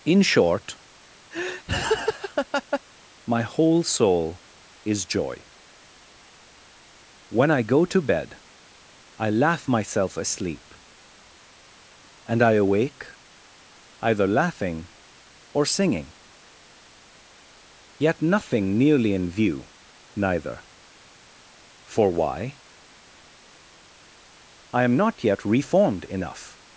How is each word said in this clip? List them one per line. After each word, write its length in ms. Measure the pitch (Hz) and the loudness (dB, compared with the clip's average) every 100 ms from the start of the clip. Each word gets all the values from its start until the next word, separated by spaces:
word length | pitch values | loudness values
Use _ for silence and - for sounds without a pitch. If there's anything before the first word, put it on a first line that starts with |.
In 200 | 143 190 | 4 4
short, 560 | 185 - 87 90 - - - - - - - 330 370 359 - - - 440 - - - - 262 277 - 277 - - - - | 4 4 4 0 -4 -20 -20 -20 -20 -20 -16 -10 -10 -12 -8 -6 -2 -2 -2 -6 -8 -6 -4 -6 -4 -8 -8 -20 -20 -14
my 160 | - 117 | -4 -2
whole 420 | 107 - 165 165 | -2 0 2 2
soul 600 | 165 - 110 87 82 90 - - - - | 0 0 2 2 -2 -8 -20 -20 -20 -10
is 220 | 107 104 - | -4 -4 -2
joy. 400 | 101 69 62 - - - - - - - - - - - - - - - - - - - | -4 -4 -10 -18 -20 -20 -20 -20 -20 -20 -20 -20 -20 -20 -20 -20 -20 -20 -20 -20 -20 -4
When 200 | 104 147 | 2 4
I 140 | 143 | 2
go 240 | 107 139 175 | 2 2 2
to 160 | 196 | 0
bed 340 | 135 82 62 - - - - - - - - - | 0 -2 -2 -16 -20 -20 -20 -20 -20 -20 -20 -6
I 140 | 110 | -2
laugh 360 | 107 151 165 | 2 0 0
myself 520 | - 117 101 107 95 - | -2 -2 0 -2 -2 -4
asleep; 580 | - - 90 76 - - - - - - - - - - - - - - - - - | -8 -6 -6 -8 -16 -20 -20 -20 -20 -20 -20 -20 -20 -20 -20 -20 -20 -20 -20 -20 -4
and 160 | 117 | 2
I 160 | 117 107 | 4 4
awake 560 | 98 98 135 - - - - - - - - - - - | 2 2 0 -6 -20 -20 -20 -20 -20 -20 -20 -20 -20 -6
either 260 | 113 104 98 | -2 0 2
laughing 600 | 113 170 - 95 80 87 - - - - - - | 2 0 -4 -6 -6 -12 -20 -20 -20 -20 -20 -6
or 120 | 143 | -4
singing 500 | 147 - 196 92 71 - - - - - - - - - - - - - - - - - - - | -2 0 0 -2 -6 -20 -20 -20 -20 -20 -20 -20 -20 -20 -20 -20 -20 -20 -20 -20 -20 -20 -20 -2
yet 240 | 151 165 | -2 0
nothing 560 | 160 202 - 120 98 104 | 0 0 0 -2 0 2
nearly 380 | 143 147 110 | 4 4 2
in 140 | 95 90 | 0 -4
view, 400 | 92 107 69 64 - - - - - | 0 -2 -2 -12 -20 -20 -20 -14 -4
neither 480 | 98 87 71 58 - - - - - - - - - - - - | -2 -2 -6 -14 -18 -20 -20 -20 -20 -20 -20 -20 -20 -20 -20 -20
For 260 | - - 101 | -6 2 2
why? 480 | 85 76 67 123 - - - - - - - - - - - - - - - - - - - - - - | 2 -2 -4 -10 -12 -20 -20 -20 -20 -20 -20 -20 -20 -20 -20 -20 -20 -20 -20 -20 -20 -20 -20 -20 -20 -4
I 100 | 123 | 0
am 140 | 123 127 | 2 2
not 260 | 214 - | 0 0
yet 220 | 110 98 | 0 0
reformed 580 | 104 120 139 180 196 92 - | 0 -2 2 2 2 0 -6
enough! 500 | 95 80 - - - - | -8 -8 -12 -20 -20 -20